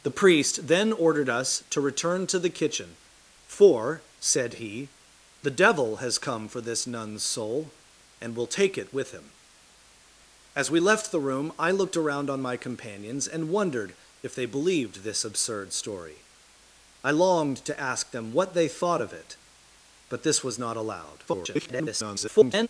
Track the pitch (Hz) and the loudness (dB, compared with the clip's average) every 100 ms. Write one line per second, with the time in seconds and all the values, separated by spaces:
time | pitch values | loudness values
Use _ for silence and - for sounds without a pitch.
0 | 139 - 196 160 131 - 156 170 220 214 | -4 6 8 8 4 -2 2 4 4 4
1 | 165 151 131 117 135 - - 151 139 131 | 4 4 2 0 0 -4 -2 0 0 0
2 | 170 185 180 185 170 - 156 - 87 85 | -2 0 0 0 0 0 -2 -2 -8 -18
3 | - - - - - - 202 123 120 160 | -20 -20 -20 -20 -18 8 8 8 0 -4
4 | - - - 139 120 - 113 110 139 - | -12 -4 0 2 0 -6 -8 -8 -10 -16
5 | - - - - 143 127 196 175 117 107 | -20 -20 -20 -6 -6 4 4 6 0 -2
6 | 123 - - 117 107 123 117 113 127 117 | -2 -2 -2 -4 -6 -8 -4 -4 -4 -6
7 | 110 107 - - 107 131 156 - - - | -8 -6 -4 -4 -2 -4 -4 -16 -20 -20
8 | - - 117 117 120 - 196 190 98 135 | -20 -12 -10 -6 -4 2 2 2 -6 -6
9 | 135 90 101 - - - - - - - | -6 -10 -18 -20 -20 -20 -20 -20 -20 -20
10 | - - - - - 143 135 165 180 214 | -20 -20 -20 -20 -8 -4 0 4 4 4
11 | - 170 139 131 156 - 165 196 190 170 | 2 -2 0 -2 -4 -2 0 2 0 0
12 | 151 143 139 135 131 123 127 117 113 101 | 0 -2 -2 -4 -4 -4 -6 -10 -10 -12
13 | 104 139 - 160 156 196 196 123 98 - | -8 -6 -6 -6 -2 0 0 -2 -6 -12
14 | - - 127 - 120 139 170 170 113 98 | -20 -12 -10 -6 -4 -2 0 0 -2 -6
15 | 104 101 110 107 - 107 95 - 120 98 | -6 -4 -4 -2 -2 -4 -6 -6 -6 -8
16 | 82 76 - - - - - - - - | -10 -16 -20 -20 -20 -20 -20 -20 -20 -4
17 | 131 151 185 175 147 131 - 147 135 120 | 0 4 6 4 2 -2 -6 -4 -4 -4
18 | - 120 113 131 190 170 160 - 180 165 | -6 -8 -2 0 2 2 0 0 0 0
19 | 110 82 - - - - - - - - | -2 -8 -16 -20 -20 -20 -20 -20 -20 -20
20 | - 123 160 139 131 117 117 113 107 92 | -10 -2 0 0 0 -4 -6 -4 -6 -6
21 | 76 73 - 170 85 - - - 156 104 | -12 -18 -6 -4 -2 -4 -4 -6 -4 -4
22 | 107 101 104 - 127 196 | -6 -6 0 0 2 2